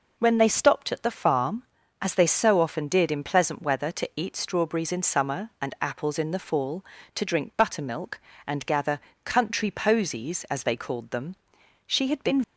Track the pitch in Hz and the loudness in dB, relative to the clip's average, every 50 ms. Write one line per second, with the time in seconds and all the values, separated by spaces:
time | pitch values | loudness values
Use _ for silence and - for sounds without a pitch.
0 | _ _ _ _ 226 233 233 220 220 214 - - - 285 - - - - - - | _ _ _ _ 2 2 6 6 4 4 4 4 4 4 4 4 -2 -8 -8 -2
1 | - - - - - 170 139 123 123 143 196 247 _ _ _ _ _ _ _ _ | -2 -4 -4 2 2 4 4 4 2 0 -4 -6 _ _ _ _ _ _ _ _
2 | - 190 - 196 175 160 - - - 220 202 180 165 156 - 165 151 143 170 185 | -6 -2 2 4 4 4 4 4 4 6 6 6 4 2 0 -4 -4 0 2 2
3 | 175 156 156 147 143 - - 185 170 - 156 - - 147 135 131 143 160 - - | 2 2 0 -4 -4 2 2 2 2 2 -4 -6 -2 -2 -2 -2 -2 -6 -4 -6
4 | - - _ - 160 - - - - - - 175 170 160 - 165 165 - 180 180 | -6 -6 _ -6 -8 -6 -6 -10 -8 -2 0 0 0 0 -2 -4 -2 -2 -4 -2
5 | 175 - - 147 135 139 139 160 220 226 _ _ 143 139 - _ - 143 131 - | -2 0 2 0 0 0 -2 -6 -6 -10 _ _ -6 -6 -4 _ -6 -6 -4 -4
6 | - 151 147 - 156 156 170 190 - - 165 147 135 135 156 190 _ - - - | -4 -2 -2 -2 -2 -2 -4 -6 -4 -2 -2 -2 0 -2 -6 -8 _ -16 -20 -20
7 | - _ _ - 208 - 170 156 139 - _ - 226 - - - 147 127 117 143 | -20 _ _ -6 -4 0 0 -2 -2 -2 _ 0 0 0 0 -8 -6 -6 -6 -8
8 | 185 - - - _ - - - - - 147 143 - - 151 143 143 151 147 143 | -8 -12 -14 -18 _ -20 -20 -14 -8 -6 -6 -6 -2 0 -2 0 0 -2 -4 -4
9 | _ - _ _ _ - - 240 233 - - - - 202 - - - 214 226 233 | _ -20 _ _ _ 0 0 0 0 0 -4 -4 -4 -4 -4 0 2 2 2 2
10 | 196 156 - 113 113 147 180 - - - 147 135 - 127 117 113 - - 131 120 | 2 -2 -4 -6 -6 -6 -8 -8 -6 -6 -6 -2 -2 -2 -2 -2 -4 -6 -6 -6
11 | 113 117 - 120 131 170 185 _ _ _ _ _ _ _ _ _ _ - - - | -6 -6 -6 -6 -6 -8 -12 _ _ _ _ _ _ _ _ _ _ -4 -2 0
12 | 269 262 294 269 _ - 277 277 240 _ _ | 0 0 -2 -2 _ 0 2 2 0 _ _